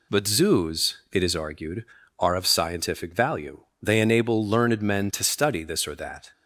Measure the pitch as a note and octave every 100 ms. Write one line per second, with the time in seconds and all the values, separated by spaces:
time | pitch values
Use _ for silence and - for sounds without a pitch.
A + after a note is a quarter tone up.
0 | _ G2+ G2+ G#2 G3+ C3 D#2+ E2 - -
1 | _ G2 F2 E2 D#2 D#2 D#2+ G2+ - -
2 | _ - F2+ F2+ F#2 - E2 E2+ - E2
3 | E2+ E2 C3 A#2+ C#2+ C#2+ _ _ - A2
4 | A2 A2+ A#2+ A2 G#2 A2+ A#2+ A2 G#2 G2+
5 | G2+ - - - D3 G2 D#2+ D#2+ - D2
6 | D2 D2 - _